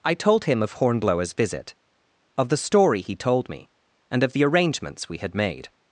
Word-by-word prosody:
I 165 - +2
told 210 +5 +2
him 130 -8 +1
of 105 - -3
Hornblower's 105 -9 0
visit, - - -3 0.6
of 130 -2 +1
the 150 - +2
story 190 - +3
he 100 +2 -8
told 125 -1 -1
me, - - -14 0.4
and 125 +1 +1
of 130 -1 +1
the 145 +1 +3
arrangements 165 0 0
we - - -8
had - - -8
made. 100 -4 -3
125 Hz, 195 wpm, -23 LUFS, 105-155 Hz, 0.6 s, story